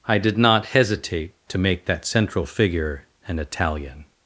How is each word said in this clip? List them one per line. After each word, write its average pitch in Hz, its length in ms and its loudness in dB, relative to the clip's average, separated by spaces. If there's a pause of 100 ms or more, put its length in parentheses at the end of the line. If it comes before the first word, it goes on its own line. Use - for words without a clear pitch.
I 110 100 2
did 104 200 0
not 113 300 4
hesitate 98 680 0 (140)
to - 80 -6
make 92 280 0
that 85 200 -4
central 101 400 0
figure 80 600 -2 (200)
an 82 120 -4
Italian. 76 640 -4 (200)